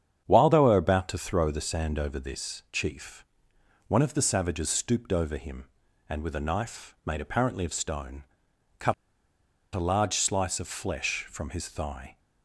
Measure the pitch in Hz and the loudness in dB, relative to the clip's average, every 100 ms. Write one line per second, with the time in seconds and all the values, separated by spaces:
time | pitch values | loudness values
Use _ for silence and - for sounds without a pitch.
0 | _ _ - 104 151 160 135 98 82 92 | _ _ 6 8 8 8 8 6 6 2
1 | 92 - - 90 78 76 - 85 80 73 | 0 -8 -2 0 2 0 -4 -2 -2 -2
2 | 73 73 67 62 - - _ - 90 71 | -4 -6 -8 -10 -10 -12 _ -4 -4 -6
3 | - - _ _ _ _ _ _ _ 104 | -18 -20 _ _ _ _ _ _ _ 2
4 | 147 - - 98 87 82 78 - - 120 | 2 2 0 0 0 -2 -2 -4 0 -2
5 | 120 90 80 76 73 65 62 _ _ _ | 0 0 0 -4 -8 -12 -16 _ _ _
6 | _ 78 80 73 76 92 113 - - _ | _ -6 -4 -4 -2 -2 -4 -10 -20 _
7 | - 76 71 120 - 98 85 - - 76 | -8 -6 -4 0 0 -2 -6 -4 -6 -6
8 | 65 67 - _ _ _ _ _ - - | -8 -14 -18 _ _ _ _ _ -2 -2
9 | _ _ _ _ _ _ _ 90 85 98 | _ _ _ _ _ _ _ -2 0 2
10 | 104 - - 98 90 - 113 - 95 71 | 2 0 2 2 2 -4 -8 -6 -6 -4
11 | - - - - 73 90 - - 76 67 | -4 -6 -10 -8 -6 -6 -8 -8 -8 -8
12 | 65 _ _ _ | -16 _ _ _